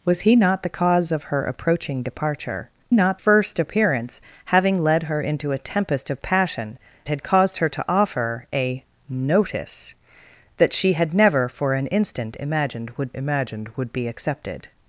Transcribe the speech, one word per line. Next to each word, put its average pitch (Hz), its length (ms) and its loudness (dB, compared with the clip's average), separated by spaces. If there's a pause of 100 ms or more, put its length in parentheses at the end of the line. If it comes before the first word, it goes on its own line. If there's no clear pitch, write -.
Was 175 160 2
he 226 140 6
not 208 280 4
the 175 60 -4
cause 175 420 2
of 156 140 -2
her 139 180 -2
approaching - 580 -2
departure, 127 680 -6 (220)
not 190 280 4
first 214 440 4
appearance 151 640 0 (240)
having 185 380 2
led 156 200 2
her 151 180 -2
into 147 300 -2
a 135 60 -2
tempest - 520 -2
of 139 140 -6
passion 147 560 -2 (300)
had 143 140 -4
caused 190 360 2
her 165 100 2
to - 200 -4
offer 123 640 0
a 131 300 -2 (260)
"notice" 135 840 -2 (640)
that 160 140 4
she 190 220 0
had 156 200 -2
never 165 340 2
for 135 260 -2
an 135 140 -2
instant 139 520 -2
imagined 143 560 -4
would 135 200 -4
imagined 131 600 -4
would 127 180 -6
be 120 160 -4
accepted? - 600 -6 (220)